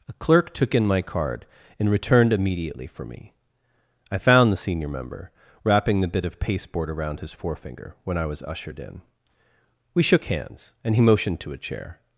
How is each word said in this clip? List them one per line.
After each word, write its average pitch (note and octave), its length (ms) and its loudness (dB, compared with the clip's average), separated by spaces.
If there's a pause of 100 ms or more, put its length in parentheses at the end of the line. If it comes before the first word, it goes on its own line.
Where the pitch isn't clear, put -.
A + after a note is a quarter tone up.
A - 60 -14
clerk - 400 2
took - 220 -2
in A2 120 4
my F#2+ 140 2
card, C#2+ 440 -4 (340)
and G#2 100 2
returned A#2 440 4
immediately F2 540 -2
for - 180 -14
me. - 280 -16 (800)
I G2+ 60 -4
found B2+ 340 6
the F#2+ 60 0
senior E2 300 -4
member, C2+ 440 -10 (320)
wrapping G#2 380 2
the F#2+ 60 2
bit F2 180 -2
of F2 140 -8
pasteboard F2 500 -2
around D2+ 320 -6
his D#2 120 -10
forefinger - 680 -10
when F2+ 140 -2
I E2 80 -2
was D2+ 180 -6
ushered D2+ 360 -10
in. A1+ 220 -14 (920)
We F3 100 2
shook - 220 2
hands, - 580 -8
and A2+ 120 0
he A#2+ 60 4
motioned G#2+ 400 4
to D2 120 -10
a C2+ 40 -10
chair. - 420 -12 (180)